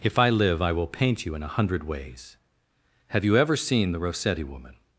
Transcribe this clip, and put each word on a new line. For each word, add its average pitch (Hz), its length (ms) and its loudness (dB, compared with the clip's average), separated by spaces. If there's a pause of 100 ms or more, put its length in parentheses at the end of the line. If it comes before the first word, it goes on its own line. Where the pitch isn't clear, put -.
If - 160 0
I 120 140 6
live 95 320 2
I 87 80 2
will 85 160 -2
paint 127 400 -2
you 78 80 -6
in 76 80 -8
a 78 60 -8
hundred 90 360 0
ways. 69 540 -12 (720)
Have 101 140 0
you 104 140 4
ever 147 220 4
seen 104 340 0
the 85 80 -4
Rossetti 87 440 -2
woman?" 65 360 -14 (200)